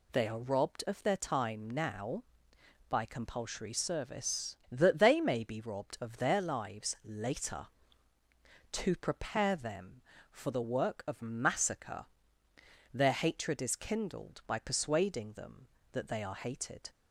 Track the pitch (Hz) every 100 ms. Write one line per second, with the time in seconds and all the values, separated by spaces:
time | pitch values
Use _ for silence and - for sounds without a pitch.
0 | _ 139 107 113 123 135 156 - - 202
1 | 214 190 - 143 113 110 107 127 160 98
2 | 104 185 - _ _ _ - _ _ 123
3 | 113 - 113 120 113 - 107 117 - 165
4 | 123 - - - - - - 123 180 156
5 | 214 320 311 120 110 110 113 101 - -
6 | 117 113 127 196 175 131 98 104 - -
7 | - 107 113 151 - 78 - _ _ _
8 | _ _ _ _ - - _ - - 170
9 | - - - 220 202 180 117 95 92 127
10 | _ - - - - 123 117 127 190 -
11 | - 131 113 113 147 - - - - -
12 | - _ _ _ _ - - - _ 120
13 | 135 131 165 - - 143 127 - - 220
14 | 202 113 - - - 113 - 135 - 156
15 | 196 127 107 104 113 113 131 _ _ 131
16 | - 113 98 98 123 - - - - _
17 | _